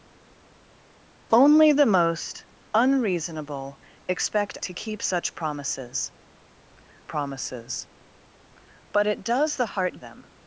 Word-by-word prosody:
Only 300 +5 +8
the 290 0 +5
most 170 -6 +1 0.3
unreasonable 165 - 0 0.3
expect 205 +3 -1
to 180 - -5
keep 215 +3 -7
such 180 -2 -1
promises 145 -5 -4 0.9
promises, 135 -5 -5 1.0
but 205 0 +2
it 210 -2 -1
does 265 +8 +1
the 250 -3 0
heart 185 -3 -3
them. 120 -1 -17
180 Hz, 90 wpm, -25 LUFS, 145-230 Hz, 1.0 s, Only